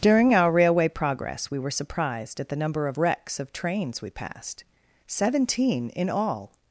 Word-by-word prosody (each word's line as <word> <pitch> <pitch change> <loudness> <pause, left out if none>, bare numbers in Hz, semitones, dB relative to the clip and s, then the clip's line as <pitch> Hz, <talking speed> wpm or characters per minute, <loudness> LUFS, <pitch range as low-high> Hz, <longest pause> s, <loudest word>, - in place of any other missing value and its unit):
During 220 +4 +7
our 175 -4 +6
railway 170 -1 +5
progress 145 -5 -4
we 140 - -4
were 135 +2 -4
surprised 140 -4 -4
at 140 - -7
the 145 - -4
number 155 0 -2
of 140 +1 -6
wrecks 165 -3 -1
of 140 0 -9
trains 175 - -4
we - - -9
passed; - - -11 0.4
seventeen 245 - +1
in 180 +5 -3
all. 185 - -3
165 Hz, 170 wpm, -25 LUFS, 140-200 Hz, 0.4 s, During